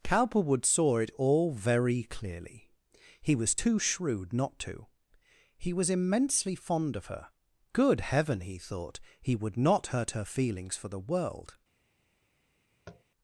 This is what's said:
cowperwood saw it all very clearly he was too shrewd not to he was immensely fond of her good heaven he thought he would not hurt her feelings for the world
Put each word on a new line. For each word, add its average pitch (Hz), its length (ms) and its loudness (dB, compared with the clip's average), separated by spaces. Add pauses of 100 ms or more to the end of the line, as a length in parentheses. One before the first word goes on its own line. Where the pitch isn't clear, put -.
cowperwood 190 600 2
saw 147 320 4
it 113 180 0
all 151 360 4
very 120 520 2
clearly 85 680 -12 (500)
he 151 140 2
was 113 200 0
too 233 260 2
shrewd 104 540 -2
not 131 280 -2
to - 260 -12 (720)
he 180 160 -4
was 185 180 0
immensely 190 640 2
fond 156 420 -2
of - 100 -8
her - 240 -10 (420)
good 233 280 4
heaven 135 400 0
he 92 180 -10
thought 87 400 -10 (220)
he 127 140 0
would 107 220 -4
not 156 300 4
hurt 120 240 -4
her 107 140 -6
feelings 95 520 -4
for 104 120 -12
the 98 100 -8
world 139 600 -6 (1600)